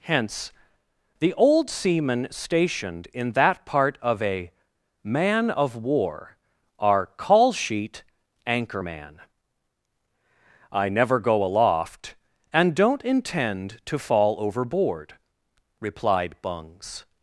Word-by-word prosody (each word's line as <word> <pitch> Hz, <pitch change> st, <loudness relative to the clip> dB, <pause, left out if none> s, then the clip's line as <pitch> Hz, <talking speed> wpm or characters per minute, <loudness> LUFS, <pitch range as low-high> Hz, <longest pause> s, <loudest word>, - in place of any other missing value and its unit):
Hence, 135 Hz, -10 st, -2 dB, 0.7 s
the 165 Hz, +4 st, +2 dB
old 295 Hz, +7 st, +5 dB
seamen 140 Hz, -9 st, -1 dB
stationed 105 Hz, -, -2 dB
in 120 Hz, -1 st, -5 dB
that 185 Hz, -, +3 dB
part 140 Hz, 0 st, +1 dB
of 120 Hz, -3 st, -1 dB
a 95 Hz, -3 st, -3 dB, 0.5 s
man 195 Hz, -, +1 dB
of 145 Hz, -, -1 dB
war 130 Hz, +6 st, -3 dB, 0.4 s
are 100 Hz, -2 st, +3 dB
call 225 Hz, -, +4 dB
sheet 110 Hz, -, -5 dB, 0.4 s
anchor 120 Hz, -4 st, -2 dB
man. 80 Hz, -5 st, -11 dB, 1.5 s
"I 100 Hz, 0 st, 0 dB
never 125 Hz, +5 st, +2 dB
go 110 Hz, -2 st, +2 dB
aloft, 95 Hz, -3 st, 0 dB, 0.4 s
and 165 Hz, +1 st, +4 dB
don't 235 Hz, +9 st, +3 dB
intend 120 Hz, -, -2 dB
to 150 Hz, -, -4 dB
fall 105 Hz, -5 st, +2 dB
overboard," 120 Hz, -, -3 dB, 0.7 s
replied -, -, -2 dB
Bungs. 80 Hz, 0 st, -10 dB
120 Hz, 105 wpm, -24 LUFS, 100-170 Hz, 1.5 s, old